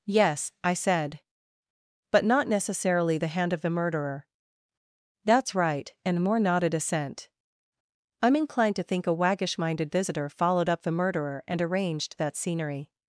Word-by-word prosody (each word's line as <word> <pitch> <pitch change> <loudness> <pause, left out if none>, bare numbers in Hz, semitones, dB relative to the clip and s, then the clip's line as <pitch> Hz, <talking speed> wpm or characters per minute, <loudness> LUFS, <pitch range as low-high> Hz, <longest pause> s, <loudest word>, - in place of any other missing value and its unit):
"Yes," 200 -8 +3
I 180 0 +3
said, 170 -5 0 0.9
"but - - +5
not 255 +6 +4
necessarily 185 -6 +1
the 165 +1 -2
hand 175 +2 -1
of 175 - -2
the 170 - -1
murderer." 155 -5 -3 1.0
"That's 230 +1 +4
right," 160 -6 0
and 180 -1 0
Moore 215 +5 +2
nodded 175 -5 +2
assent. 155 -3 -3 0.9
"I'm 240 +4 +6
inclined 250 -9 +1
to 185 - -2
think 180 +1 -3
a 175 - +2
waggish 180 +2 +1
minded 160 -2 -2
visitor 170 -6 -1
followed 175 +3 +1
up 170 -1 0
the 170 - -2
murderer 165 -6 -2
and 175 -1 -3
arranged 170 -3 -2
that 150 -2 -3
scenery." 150 -5 -4
175 Hz, 150 wpm, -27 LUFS, 160-190 Hz, 1.0 s, I'm